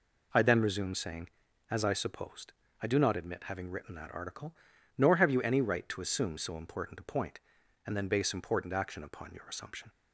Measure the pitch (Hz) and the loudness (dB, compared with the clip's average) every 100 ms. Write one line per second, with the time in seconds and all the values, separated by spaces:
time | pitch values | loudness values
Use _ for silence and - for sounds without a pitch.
0 | _ _ _ 117 113 117 110 98 92 92 | _ _ _ 4 8 8 6 2 -2 -4
1 | - 82 85 _ _ _ _ 113 104 98 | -6 -8 -12 _ _ _ _ 0 2 0
2 | - - - - - _ _ _ 110 135 | -4 -6 -10 -12 -20 _ _ _ 0 4
3 | 135 104 85 87 - 92 90 92 - 85 | 4 2 -4 -10 -8 -8 -6 -8 -8 -14
4 | 80 85 90 - 151 - _ _ _ - | -10 -8 -10 -10 -14 -14 _ _ _ 4
5 | 143 175 170 127 113 135 110 87 - - | 6 8 6 4 4 2 2 -2 -4 -8
6 | 90 - 107 76 - 82 82 - 85 - | -4 -2 -2 -4 -8 -8 -8 -8 -8 -10
7 | - 139 82 - _ _ _ _ - 104 | -6 -4 -4 -8 _ _ _ _ -6 -4
8 | 98 101 98 92 - 107 90 95 95 - | 2 0 0 -4 -2 -2 0 -2 -4 -8
9 | 73 - 78 85 - - - - - _ | -12 -14 -14 -16 -12 -12 -12 -14 -16 _
10 | _ | _